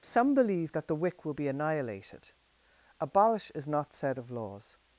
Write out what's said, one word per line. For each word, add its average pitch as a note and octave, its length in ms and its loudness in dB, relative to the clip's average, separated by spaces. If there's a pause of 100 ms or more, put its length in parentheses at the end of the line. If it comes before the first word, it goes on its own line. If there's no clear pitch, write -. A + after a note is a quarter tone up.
Some B3+ 320 4
believe G3 380 2
that D#3 160 -6
the D#3+ 80 0
wick E3 280 -2
will D#3 100 -4
be C#3+ 160 -4
annihilated. C3+ 840 -4 (680)
Abolish G3+ 540 2
is D3 140 -6
not D3 260 -2
said C3+ 240 -2
of B2 140 -12
laws. G#2 460 -10 (200)